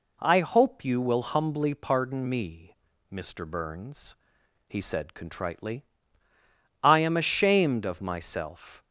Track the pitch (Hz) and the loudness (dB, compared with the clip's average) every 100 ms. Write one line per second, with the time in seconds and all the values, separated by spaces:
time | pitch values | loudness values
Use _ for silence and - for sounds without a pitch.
0 | _ _ 131 185 160 226 262 - 135 123 | _ _ 2 2 4 4 4 0 -2 0
1 | 123 120 120 151 156 151 147 143 - 131 | 2 0 2 -2 -2 0 -2 -2 -2 0
2 | 127 135 127 127 90 82 - _ _ _ | 0 -4 -2 -2 -4 -10 -20 _ _ _
3 | _ 95 90 - 80 85 80 82 117 147 | _ -10 -10 -10 -8 -6 -6 -8 -12 -14
4 | - - _ _ _ _ _ 104 - 85 | -18 -20 _ _ _ _ _ -8 -4 -6
5 | 76 - 82 - 87 85 107 123 _ _ | -6 -14 -14 -8 -8 -6 -8 -10 _ _
6 | _ _ _ _ _ _ _ _ 143 160 | _ _ _ _ _ _ _ _ 6 6
7 | 160 165 160 - 196 196 160 120 98 87 | 4 0 0 2 4 4 4 0 -2 -4
8 | 95 87 - 90 80 85 - - _ | -4 -6 -6 -6 -6 -10 -20 -20 _